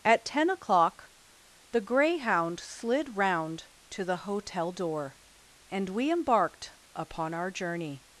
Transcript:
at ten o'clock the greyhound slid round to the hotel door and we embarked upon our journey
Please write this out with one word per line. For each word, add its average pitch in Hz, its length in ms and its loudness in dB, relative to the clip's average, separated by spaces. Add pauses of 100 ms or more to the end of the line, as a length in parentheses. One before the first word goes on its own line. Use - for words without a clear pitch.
at 220 220 4
ten 311 240 2
o'clock 185 640 2 (600)
the 233 100 2
greyhound 226 760 2
slid 254 560 -4
round 165 500 0 (260)
to 202 120 -6
the 180 140 0
hotel 190 540 -4
door 156 460 -4 (520)
and 190 200 -2
we 240 220 0
embarked 262 640 2 (220)
upon 160 380 -6
our 175 180 -4
journey 170 520 -6 (160)